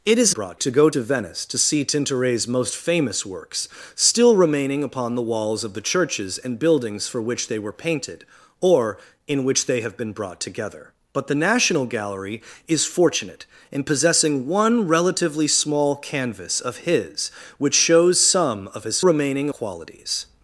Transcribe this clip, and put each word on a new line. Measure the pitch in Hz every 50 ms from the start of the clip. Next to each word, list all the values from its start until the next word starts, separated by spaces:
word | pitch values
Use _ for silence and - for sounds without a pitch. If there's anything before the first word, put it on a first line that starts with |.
| _
It | 208 226
is | 240 247 -
brought | - - 101 90 87
to | _ - 139
go | 117 143 151 156
to | 151 143
Venice | 113 107 139 127 101 82 - - -
to | - - 123
see | - - 160 151 139
Tintoret's | - - 147 139 - 143 127 127 127 120 110 104 117
most | 123 127 123 - -
famous | - - 165 175 170 147 113 95 - -
works, | 101 92 82 - _ - - - - - - - - -
still | - - - - 233 240 240 226
remaining | 190 180 156 147 143 139 135 139 143
upon | 147 120 - 131 123 117 120
the | 123
walls | 120 113 113 110 107 107 110 104
of | 113 107
the | 95 110
churches | 101 - - 180 175 143 - - 101 95 92 -
and | - 131 120 107
buildings | 147 165 160 143 120 110 104 104 -
for | - - 123
which | 110 117 120 - -
they | - 120 107
were | 104 104
painted, | - - - 165 165 139 - - 110 - - _ - - - _ _ _
or | - 185 175 135 117 107 98 - - - _ _ _ -
in | 147 139 127
which | 131 131 - -
they | - 131 120
have | 110 113 95
been | - 120 110
brought | 98 - 104 92 87 _
together. | - - 90 - 107 98 - 76 71 - _ _ _ _
But | _ 139 127 -
the | 143
National | 147 160 190 226 247 - - 190 147 131
Gallery | 113 120 110 104 101 101 95 95 98 110 110 - - - - _
is | - 160 143 -
fortunate | - - 180 175 156 - - 107 92 82 _ - _ _ - - _
in | - 143 139
possessing | - 151 127 156 170 160 - 160 156 147 135 123 135
one | 180 208 214 226 233 240 208 156
relatively | 160 165 175 185 175 - 180 165 143 151 156
small | 143 - - - 151 147 147 147 143 143
canvas | 139 - - - 139 127 120 107 101 87 85 - -
of | - 127 120 -
his | - 170 175 127 95 76 - - - - - - - - -
which | _ 139 143 139
shows | - - - 165 165 170 180 180 -
some | - - - 190 170 135 110 101 95 95 -
of | 113
his | 101 110 107 -
remaining | 185 180 160 147 143 139 135 139 143 147
qualities. | 131 - 117 104 90 85 80 - - - - - - - - _ _ _